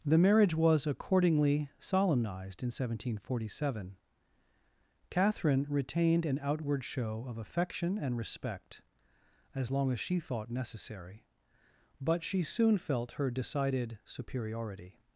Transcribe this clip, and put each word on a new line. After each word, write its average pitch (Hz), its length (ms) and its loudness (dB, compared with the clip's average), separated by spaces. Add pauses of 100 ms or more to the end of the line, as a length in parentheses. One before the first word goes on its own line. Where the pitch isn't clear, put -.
The 151 140 4
marriage 196 380 6
was 160 320 4
accordingly 151 800 2 (100)
solemnized 113 840 0
in 123 80 -2
seventeen 117 480 -2
forty 113 360 -4
seven. 107 420 -4 (1120)
Catherine 156 560 2
retained 165 560 2
an 147 180 -2
outward 143 440 -2
show 113 400 -4
of 120 100 -8
affection 175 640 -4
and 131 180 -2
respect, - 640 -8 (760)
as 127 160 -4
long 135 200 0
as 120 80 -2
she 180 200 -2
thought 113 320 -6
necessary, 107 760 -8 (760)
but 165 240 0
she 185 200 0
soon 226 340 4
felt 123 360 -2
her 135 180 -2
decided 127 760 -2
superiority. 110 960 -8 (160)